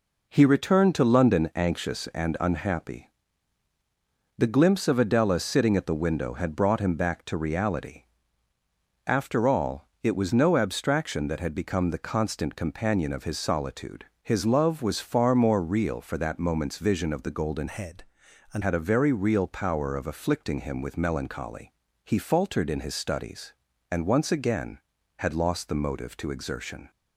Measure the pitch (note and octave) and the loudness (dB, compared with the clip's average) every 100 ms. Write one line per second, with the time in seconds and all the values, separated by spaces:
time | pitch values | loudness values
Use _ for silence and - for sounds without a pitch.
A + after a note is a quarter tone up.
0 | _ _ _ - C#3 C#3 - F#3+ G3 D3+ | _ _ _ 4 6 6 4 4 4 4
1 | B2 B2+ B2+ F#2 D#2+ - F2 E2 - - | 4 6 6 6 2 0 0 0 -4 -6
2 | - - E2 D#2 F2+ E2 G2 E2 - A#1+ | -8 -4 -2 0 0 0 -2 -4 -6 -14
3 | _ _ _ _ _ _ _ _ _ _ | _ _ _ _ _ _ _ _ _ _
4 | _ _ _ - A#2+ A#2 F3 G3 - B2 | _ _ _ -2 2 6 6 4 2 2
5 | A2 A#2 G#2+ F2 - D3+ A2+ G2 - D#2 | 4 4 2 0 2 2 4 2 0 0
6 | E2+ D#2 B1+ C2 F2 D#2 G2+ A2 G2 E2 | 0 0 -2 -4 -6 0 0 2 0 0
7 | F2 E2 - F2+ D#2 E2 G#2+ D#2+ - - | -2 -2 -6 -4 -2 -2 -2 -4 -8 -18
8 | _ _ _ _ _ _ _ _ _ _ | _ _ _ _ _ _ _ _ _ _
9 | - C3 - C3 A#2+ A#2 C2+ C#2 _ _ | -2 -2 0 0 2 2 0 -6 _ _
10 | A#2 F#2+ F#2+ A2+ D#3+ D#3 G2+ - - D3 | -2 0 2 4 4 4 0 -2 0 0
11 | - D#2+ D2 D#2 E2+ D2+ E2+ F#2+ F2+ D#2+ | -2 -4 -4 -2 -4 -4 -4 0 0 -2
12 | - A2+ G#2+ - D2+ - E2 - A2 G#2 | -4 -2 -2 -4 -6 -4 -6 -2 0 0
13 | D2 C#2 E2+ D2+ - D#2+ C2+ - - - | 0 -4 -6 -6 -2 -2 -4 -10 -14 -14
14 | - _ - A2 G#2 C3 D#3+ D#3 A2 F#2+ | -20 _ -2 0 2 2 2 0 -2 -4
15 | - B2 A#2+ B2+ A2+ G#2+ E2 G#2+ F2+ A#1+ | -2 2 4 6 4 4 2 0 0 -4
16 | - D#2+ D#2 D#2 E2+ D#2+ C#2+ - F#2+ F2+ | -6 -4 -4 -2 0 0 -2 -2 0 0
17 | E2 D2 D2+ D2 D#2 D2+ C#2+ - F#2 - | -2 -4 -6 -4 -4 -4 -6 -8 -12 -14
18 | - _ _ - _ A2 G2 E2+ D#2+ A2+ | -20 _ _ -20 _ -4 0 0 2 2
19 | D3 A#2 G2+ G#2 F2+ - F#2+ D#2+ C#2 C#2 | 2 2 2 2 0 -4 -2 -2 -2 -4
20 | C#2 D2+ - D3 - C#2+ - C2 C#2 - | -6 -6 -2 -2 -2 -6 -4 -6 -6 -2
21 | E2+ D2+ C2 - A#1 A1 - _ _ _ | -2 -2 -6 -8 -10 -12 -18 _ _ _
22 | - G#2+ - D#3+ G3+ - D#2 C#2+ C#2 - | -4 -4 0 0 0 -2 -2 -4 -6 -8
23 | - C#2+ A#1 - - _ _ _ _ F2 | -4 -6 -6 -14 -18 _ _ _ _ -4
24 | E2 C3 - E3 B2+ G#2 A#1 A1 _ _ | 0 0 0 -2 -2 -2 -6 -14 _ _
25 | _ - E2+ D#2 E2+ F2 - D2+ C#2+ C2+ | _ -6 -4 0 -2 -2 -4 -2 -2 -4
26 | A#1+ - D#2 C2 - B1+ - - - _ | -10 -10 -8 -8 -8 -8 -10 -14 -18 _
27 | _ | _